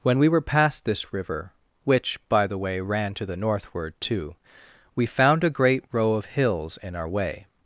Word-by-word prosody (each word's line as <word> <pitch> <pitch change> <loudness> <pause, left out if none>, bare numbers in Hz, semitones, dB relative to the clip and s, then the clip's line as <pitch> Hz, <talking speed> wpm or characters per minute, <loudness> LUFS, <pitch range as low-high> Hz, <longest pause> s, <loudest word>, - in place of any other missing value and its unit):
When 125 0 +4
we 150 +3 +6
were 165 0 +4
past 150 +1 +2
this 110 -3 -2
river, 95 -2 -6 0.3
which, 130 -2 +2
by 105 -2 +4
the 100 - -6
way, 95 -1 -3
ran 105 +1 -2
to 105 +1 -6
the 90 -3 -7
northward 95 -6 -4
too, - - -2 0.6
we 120 - +2
found 135 +7 +4
a 165 -5 +2
great 130 0 +4
row 110 -2 +2
of 105 -2 -2
hills 85 - -1
in 90 -3 -10
our 80 -1 -5
way. 95 +2 -4
110 Hz, 195 wpm, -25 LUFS, 95-130 Hz, 0.6 s, we